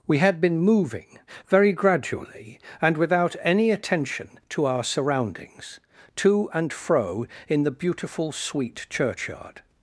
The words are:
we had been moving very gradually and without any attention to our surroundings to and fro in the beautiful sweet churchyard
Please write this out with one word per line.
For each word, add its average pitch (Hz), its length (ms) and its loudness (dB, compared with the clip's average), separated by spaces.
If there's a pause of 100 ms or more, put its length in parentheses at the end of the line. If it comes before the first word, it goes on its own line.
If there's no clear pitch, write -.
we 151 100 2
had 175 240 2
been 170 160 2
moving 180 600 0 (280)
very 202 260 6
gradually - 840 -2 (220)
and 160 160 4
without 170 460 2
any 208 260 4
attention - 680 -2 (100)
to 151 160 0
our 127 180 0
surroundings 131 960 -4 (380)
to 208 360 4
and 165 200 -2
fro 113 540 0 (220)
in 147 160 2
the 143 80 0
beautiful 160 580 -6
sweet - 580 -8
churchyard - 760 -6 (200)